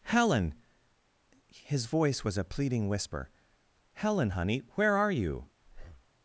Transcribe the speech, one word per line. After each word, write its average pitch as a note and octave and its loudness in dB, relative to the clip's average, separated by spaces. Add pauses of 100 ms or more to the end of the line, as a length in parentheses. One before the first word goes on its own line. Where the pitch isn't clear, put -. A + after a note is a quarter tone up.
"Helen!" D#3 2 (880)
His - -6
voice D3+ 0
was G2+ -2
a G2+ 0
pleading A#2+ -2
whisper. F2+ -4 (640)
"Helen, G3 0
honey, F#2+ 0 (160)
where G#3 2
are G#3 2
you?" D#2 -2 (760)